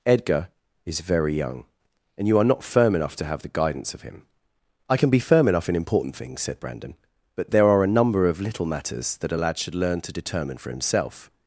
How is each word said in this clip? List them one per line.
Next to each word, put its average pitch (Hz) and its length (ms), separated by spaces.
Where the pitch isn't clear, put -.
Edgar 90 440
is 78 160
very 82 360
young, 65 300
and 101 100
you 107 120
are 107 40
not 120 200
firm 117 320
enough 76 220
to - 80
have 76 180
the - 180
guidance 76 320
of - 80
him." - 220
"I 131 80
can 139 140
be 127 100
firm 160 260
enough 87 220
in 87 80
important 80 400
things," 64 240
said 64 180
Brandon; 60 380
"but - 140
there 104 180
are 101 160
a 104 140
number 110 280
of 85 140
little 92 240
matters 73 540
that - 140
a 82 40
lad 82 240
should - 160
learn 87 280
to - 100
determine 73 460
for - 120
himself. 67 600